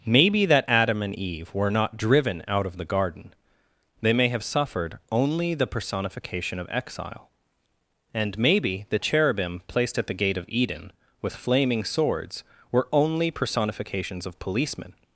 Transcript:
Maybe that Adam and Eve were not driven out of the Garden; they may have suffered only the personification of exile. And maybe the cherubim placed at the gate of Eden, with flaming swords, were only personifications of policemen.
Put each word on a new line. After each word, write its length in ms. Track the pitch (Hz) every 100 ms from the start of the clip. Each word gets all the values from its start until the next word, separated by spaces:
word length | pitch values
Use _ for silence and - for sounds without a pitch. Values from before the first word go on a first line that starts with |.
Maybe 400 | 113 120 185 208 190
that 180 | 143 127
Adam 360 | 117 113 107
and 100 | 101
Eve 400 | - 95 82 85
were 160 | 98 101
not 280 | 107 107 110
driven 460 | 110 143 127 87 -
out 180 | 101
of 120 | 95 87
the 80 |
Garden; 500 | 85 98 95 90 - _ _ _ _ _ _ _
they 120 | 107
may 160 | 120 123
have 140 | 120
suffered 540 | - 147 147 90 82 - _
only 420 | 113 139 165 170
the 140 | 160 127
personification 920 | 113 - 98 98 - - 90 - 90
of 100 | 87
exile. 600 | 123 - - 82 - - _ _ _ _ _ _ _ _
And 240 | 113 107 98
maybe 500 | 123 196 131 95 104
the 100 | 107
cherubim 600 | - 156 151 101 90 87 -
placed 320 | 123 120 -
at 80 | 113
the 80 |
gate 220 | 95 98 92
of 80 | 85
Eden, 440 | 117 120 78 87 _ _ _
with 140 | 101
flaming 480 | - - 127 135 113
swords, 600 | 107 - 147 82 85 - - - _
were 160 | 123 -
only 380 | 151 156 160 165
personifications 960 | - 123 - 107 - 104 98 - 90
of 140 | 92 -
policemen. 540 | 98 101 147 - - - _